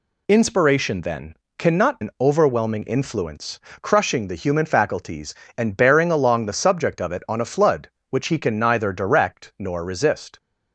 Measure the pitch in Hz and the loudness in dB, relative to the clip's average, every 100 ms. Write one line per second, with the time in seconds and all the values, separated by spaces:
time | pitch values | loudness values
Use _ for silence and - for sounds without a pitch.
0 | _ _ - 214 226 196 151 139 - 98 | _ _ 2 2 4 2 2 2 -2 -4
1 | 85 76 78 - _ - 170 165 240 - | -6 -8 -12 -20 _ -2 0 2 0 -2
2 | 107 _ 131 147 147 117 113 107 - 123 | -10 _ 2 4 2 2 -2 -4 -2 -4
3 | 135 107 82 73 - - - - - 208 | -2 -6 -6 -10 -16 -16 -20 -16 0 0
4 | - 139 98 87 143 151 156 123 104 92 | 2 -4 -4 -4 -2 0 2 2 2 -2
5 | - 78 76 - - - 113 101 123 151 | -8 -12 -12 -16 -16 -4 -4 2 4 4
6 | 170 156 127 117 104 - 185 180 123 - | 4 2 2 2 -2 0 0 0 -2 -4
7 | 90 87 - 110 117 - 202 82 - _ | -6 -6 -6 -6 -4 2 2 0 -8 _
8 | _ 131 - 160 135 107 117 120 104 92 | _ -6 -2 -2 -2 0 0 2 0 -4
9 | 98 147 92 _ - _ 95 87 87 92 | 0 2 0 _ -20 _ -6 -6 -6 -2
10 | 143 98 - - _ _ _ | -2 -2 -8 -20 _ _ _